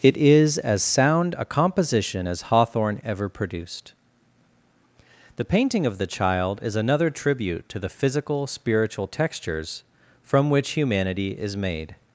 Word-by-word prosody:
It 135 Hz, 0 st, +7 dB
is 150 Hz, 0 st, +7 dB
as 105 Hz, -4 st, 0 dB
sound 160 Hz, -, +3 dB
a -, -, -4 dB
composition 120 Hz, -, 0 dB
as 90 Hz, -1 st, -5 dB
Hawthorne 115 Hz, -2 st, +2 dB
ever 100 Hz, -2 st, -4 dB
produced. 90 Hz, -4 st, -9 dB, 1.4 s
The -, -, -3 dB
painting 225 Hz, -1 st, +1 dB
of 105 Hz, -6 st, -3 dB
the 95 Hz, -, -2 dB
child 95 Hz, +2 st, -1 dB
is 115 Hz, -3 st, -4 dB
another 145 Hz, +9 st, +2 dB
tribute 125 Hz, -, -3 dB
to -, -, -7 dB
the -, -, -6 dB
physical 140 Hz, +1 st, -2 dB
spiritual 110 Hz, -7 st, -1 dB
textures 85 Hz, -, -5 dB, 0.4 s
from 140 Hz, +1 st, +2 dB
which 140 Hz, -1 st, +2 dB
humanity 100 Hz, -, -1 dB
is 100 Hz, +1 st, -7 dB
made. 85 Hz, -6 st, -5 dB
115 Hz, 140 wpm, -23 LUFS, 95-145 Hz, 1.4 s, It